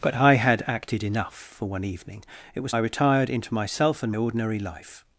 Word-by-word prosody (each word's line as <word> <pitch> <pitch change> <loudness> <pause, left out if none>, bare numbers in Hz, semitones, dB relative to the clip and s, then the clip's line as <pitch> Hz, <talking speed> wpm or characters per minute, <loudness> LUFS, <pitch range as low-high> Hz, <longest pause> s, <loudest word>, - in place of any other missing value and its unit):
But - - 0
I 140 +3 +8
had 125 -3 +4
acted 115 -2 -4
enough 105 -1 -3
for 105 - -10
one 95 -1 -6
evening; 95 -3 -10 0.3
it - - -5
was 130 -2 -6
I 115 - +1
retired 135 +3 +2
into 115 -1 -5
myself 125 +8 0
and 115 - -2
ordinary 110 -1 -2
life. 90 -6 -12
115 Hz, 195 wpm, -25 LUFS, 105-130 Hz, 0.3 s, I